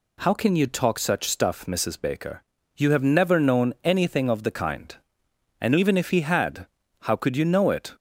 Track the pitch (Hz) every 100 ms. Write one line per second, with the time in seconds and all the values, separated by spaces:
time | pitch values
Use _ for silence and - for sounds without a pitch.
0 | _ - 175 208 220 170 135 - 123 -
1 | - 101 - - 98 - - 90 - -
2 | 73 69 73 76 _ _ _ - 143 147
3 | 135 156 180 175 139 123 123 - 170 185
4 | 175 147 131 107 110 - 82 65 - -
5 | _ _ _ _ _ _ 110 156 196 185
6 | 165 180 147 175 87 - 90 _ _ _
7 | - 110 139 131 165 185 180 82 - -